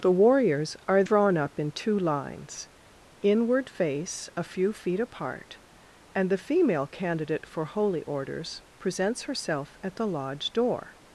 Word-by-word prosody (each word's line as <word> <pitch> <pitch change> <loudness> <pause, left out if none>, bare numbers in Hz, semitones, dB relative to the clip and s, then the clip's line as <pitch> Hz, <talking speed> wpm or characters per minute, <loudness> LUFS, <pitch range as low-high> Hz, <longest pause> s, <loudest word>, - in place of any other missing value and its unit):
The 185 - +6
warriors 190 - +5
are 195 +1 +6
drawn 205 -1 +5
up 145 0 -2
in 150 -1 -2
two 210 +5 0
lines," 150 -6 -4 0.5
inward 235 +6 +4
face," 160 -1 -3
a 175 - -2
few 185 +4 -1
feet 185 -2 -3
apart, 240 - -6 0.6
and 190 -1 +1
the 195 - +3
female 230 - +2
candidate 160 -1 -3
for" 160 -2 -5
holy 200 -3 0
orders" 145 +3 -6 0.2
presents 195 +5 -1
herself 165 - -4
at 190 - -6
the 225 -2 -1
lodge 140 -5 -4
door. 235 +1 0
185 Hz, 145 wpm, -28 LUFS, 155-210 Hz, 0.6 s, The